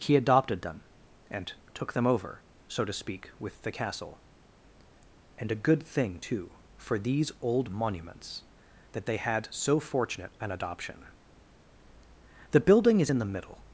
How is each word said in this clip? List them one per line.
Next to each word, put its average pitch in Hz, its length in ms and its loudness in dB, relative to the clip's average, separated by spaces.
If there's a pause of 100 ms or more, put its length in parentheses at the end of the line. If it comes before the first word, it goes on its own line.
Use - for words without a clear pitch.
He 143 140 4
adopted 127 480 4
them, 87 220 -10 (440)
and 95 240 -8 (220)
took - 180 -6
them 120 140 2
over, 123 340 0 (260)
so - 180 -4
to 101 80 -6
speak, - 440 -10
with - 240 -10
the 113 100 -6
Castle; 92 480 -8 (1160)
and 110 140 -4
a 107 120 -4
good 160 200 4
thing 98 360 -4
too, 95 340 -6 (240)
for - 200 -2
these 135 440 0
old 123 280 0
monuments, 92 760 -6 (480)
that 113 120 -8
they 110 120 -2
had 110 340 -2
so 147 300 2
fortunate 113 580 -4
an 107 120 -6
adoption. - 560 -8 (1400)
The 151 100 8
building 214 400 6
is 147 100 2
in 135 100 2
the 104 120 -2
middle - 320 -8 (100)